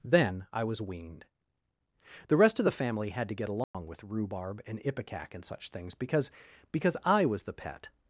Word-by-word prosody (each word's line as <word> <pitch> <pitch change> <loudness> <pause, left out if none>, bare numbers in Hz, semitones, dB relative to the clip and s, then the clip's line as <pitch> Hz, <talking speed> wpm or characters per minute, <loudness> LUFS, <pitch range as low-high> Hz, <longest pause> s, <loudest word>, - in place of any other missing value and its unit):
Then 100 - +4
I 115 - -1
was 110 -1 -2
weaned. 85 -6 -10 1.0
The 150 - +6
rest 220 +2 +8
of - - +3
the - - +7
family 110 -5 -2
had 120 0 -3
to 110 - -4
get 105 -1 -4
along 95 -4 -5
with 85 - -14
rhubarb 100 -2 -5
and 110 0 -8
ipecac 135 -3 -5
and - - -12
such - - -5
things, 90 +1 -9
because 140 +2 +1 0.4
because 165 +2 +2
I 190 +2 +7
was 105 - +1
the - - -8
pet. - - -11
110 Hz, 195 wpm, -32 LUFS, 95-140 Hz, 1.0 s, rest